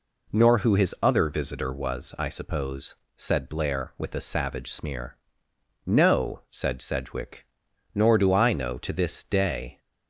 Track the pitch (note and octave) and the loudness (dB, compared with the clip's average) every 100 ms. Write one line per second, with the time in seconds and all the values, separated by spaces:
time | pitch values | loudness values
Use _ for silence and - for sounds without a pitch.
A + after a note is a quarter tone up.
0 | _ _ _ G#2+ A#2 A#2 A#2 G2 F#2+ - | _ _ _ 4 6 6 4 4 2 2
1 | B2 B2 D#2 D2+ C#2+ C#2 C2+ C2+ C2+ B1+ | 0 2 0 0 -4 -4 -6 -4 -4 -4
2 | - - C#2+ - D2+ D2+ C2+ C2+ - - | -6 -6 -6 -6 -4 -4 -4 -4 -8 -10
3 | _ - - D2+ C2 D#2 D2+ C#2 B1+ - | _ -8 -2 -2 -2 -4 -2 -2 -6 -6
4 | - - - E2 C2+ B1+ B1+ - D#2 B1+ | -6 -2 -2 0 -2 -4 -6 -6 -4 -6
5 | B1+ _ _ _ _ _ _ _ - A2+ | -8 _ _ _ _ _ _ _ 0 4
6 | F3+ F#2 B1 G#1 _ - D2 C2 - C#2 | 4 2 0 -6 _ -4 -4 -2 -2 -4
7 | C2 B1+ A#1 - _ _ _ _ _ G2+ | -4 -8 -8 -14 _ _ _ _ _ 2
8 | A2 A2 F#2+ F#2+ A#2+ D#2+ B1 B1 - E2 | 4 6 4 4 2 0 -4 -4 -6 -2
9 | F2 - - F#2+ F#2+ B1 B1 - _ _ | -2 -2 -2 0 0 -2 -8 -16 _ _